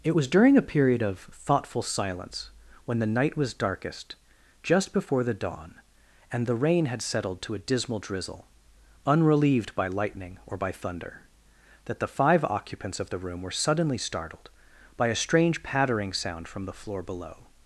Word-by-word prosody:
It 160 Hz, +2 st, +2 dB
was 145 Hz, -6 st, +3 dB
during 250 Hz, -, +9 dB
a 245 Hz, -, +3 dB
period 130 Hz, -6 st, +4 dB
of 100 Hz, -4 st, -3 dB
thoughtful -, -, -1 dB
silence 90 Hz, -3 st, -5 dB, 0.3 s
when 120 Hz, -1 st, -2 dB
the 110 Hz, -, 0 dB
night 125 Hz, +9 st, +1 dB
was 140 Hz, -7 st, -1 dB
darkest -, -, -5 dB, 0.5 s
just 185 Hz, +3 st, +2 dB
before 185 Hz, -11 st, +1 dB
the 120 Hz, -1 st, -1 dB
dawn -, -, -8 dB, 0.6 s
and 120 Hz, 0 st, -2 dB
the 120 Hz, -1 st, 0 dB
rain 160 Hz, +5 st, +3 dB
had 125 Hz, -3 st, -5 dB
settled 100 Hz, -5 st, -3 dB
to 110 Hz, -, -6 dB
a -, -, -7 dB
dismal 115 Hz, +1 st, -2 dB
drizzle 95 Hz, -1 st, -8 dB, 0.6 s
unrelieved 145 Hz, -6 st, +4 dB
by 100 Hz, -2 st, 0 dB
lightning 95 Hz, -1 st, -5 dB
or -, -, -9 dB
by 95 Hz, -1 st, -3 dB
thunder 90 Hz, -1 st, -10 dB, 0.6 s
that -, -, -7 dB
the -, -, -3 dB
five -, -, +5 dB
occupants -, -, -5 dB
of -, -, -6 dB
the -, -, -5 dB
room 90 Hz, -1 st, -9 dB
were 90 Hz, 0 st, -1 dB
suddenly 155 Hz, -4 st, +2 dB
startled 95 Hz, -, -7 dB, 0.5 s
by 120 Hz, -, +2 dB
a 115 Hz, -, +1 dB
strange 165 Hz, 0 st, +3 dB
pattering 120 Hz, -8 st, 0 dB
sound 85 Hz, -3 st, -4 dB
from 95 Hz, -2 st, -10 dB
the 95 Hz, -, -11 dB
floor 100 Hz, -4 st, -8 dB
below. 90 Hz, 0 st, -12 dB
115 Hz, 175 wpm, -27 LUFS, 95-150 Hz, 0.6 s, during